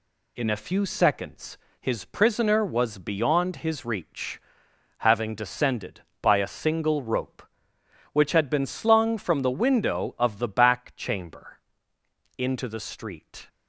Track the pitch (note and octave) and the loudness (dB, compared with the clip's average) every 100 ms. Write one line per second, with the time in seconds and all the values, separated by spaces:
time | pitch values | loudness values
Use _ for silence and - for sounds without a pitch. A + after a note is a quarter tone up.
0 | _ _ _ - A2+ G#2+ - F#3+ G3+ - | _ _ _ -6 -2 -2 -2 -2 -2 2
1 | E3 - D#2+ - - - _ _ - A#2 | 2 2 -12 -12 -18 -20 _ _ -4 -4
2 | - - A3+ A3 G#3+ G#3+ G#3 A#2 A#2+ G#2 | -8 2 2 4 0 2 0 0 -2 -4
3 | F2 G2 A#2+ E3+ F3+ C#3+ D#3+ D#3 A#2 G#2 | -6 -2 2 2 0 -4 -6 -6 -4 -6
4 | - - - - _ _ _ _ _ _ | -6 -12 -12 -12 _ _ _ _ _ _
5 | A2 A2 A2 G#2+ G#2 - C#3+ A#2+ F2+ - | 4 4 0 -6 -8 -2 -2 -2 -8 -14
6 | _ _ A2 G2+ G2 - D#3 D#3+ D#3 D3+ | _ _ 2 4 0 -2 -2 0 -2 -2
7 | A#2 G#2+ D#2 - - _ _ _ _ _ | -2 -2 -4 -16 -20 _ _ _ _ _
8 | _ D3 D3 E3 C#3 C#3+ C3+ - A3 A3 | _ 0 4 2 2 -2 -2 -2 4 4
9 | A3+ A3 - D3 C3 C#3 B3 B3+ A#2+ F2 | 4 -2 0 0 0 0 2 2 2 -2
10 | G#2+ - A#2+ G#2 A#2 A2 B2 B2 - - | -4 0 -2 0 -2 6 6 4 -6 -12
11 | - G2+ E2+ - - - _ _ _ _ | -6 -4 -6 -14 -20 -20 _ _ _ _
12 | _ _ _ - B2+ C3 B2 G#2+ - - | _ _ _ -6 -4 -2 -4 -6 -10 -10
13 | A2+ D#2+ _ - - _ | -10 -10 _ -20 -20 _